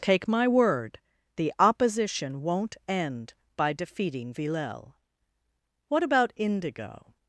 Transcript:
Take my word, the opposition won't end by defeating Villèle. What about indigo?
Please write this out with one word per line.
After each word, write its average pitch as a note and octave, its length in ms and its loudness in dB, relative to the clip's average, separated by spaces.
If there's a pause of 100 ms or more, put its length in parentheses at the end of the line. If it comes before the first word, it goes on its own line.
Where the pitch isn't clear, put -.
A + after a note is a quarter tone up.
Take F#3+ 260 2
my A#3 200 2
word, G3+ 520 2 (360)
the D#3 240 -2
opposition G3+ 800 2
won't F3+ 340 -2 (120)
end C#3+ 480 -4 (200)
by D3+ 160 0
defeating D3 640 -6
Villèle. D3+ 640 -6 (960)
What D#4+ 140 2
about C4 340 2
indigo? F3+ 760 -6 (140)